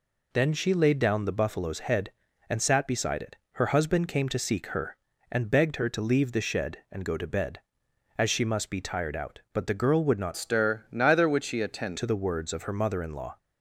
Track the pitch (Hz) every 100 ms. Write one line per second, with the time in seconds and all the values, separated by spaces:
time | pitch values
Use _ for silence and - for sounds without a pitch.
0 | _ _ _ 120 139 151 185 180 151 143
1 | 113 107 98 98 107 - 85 78 - 110
2 | 95 _ _ _ _ 113 - 139 139 127
3 | - 73 - - _ - 120 143 156 175
4 | 170 139 135 131 - 98 - - 69 -
5 | _ _ _ 120 110 135 160 143 120 -
6 | 110 131 135 120 - 95 69 - _ 95
7 | 85 80 82 98 76 - _ _ _ _
8 | _ - 110 - 113 107 - 98 - 92
9 | 80 78 69 - _ - 92 98 123 160
10 | 151 101 90 - - 113 110 110 _ 113
11 | 131 160 165 143 - 117 104 - 104 85
12 | 117 107 95 85 80 82 - 101 107 95
13 | 82 73 62 - _ _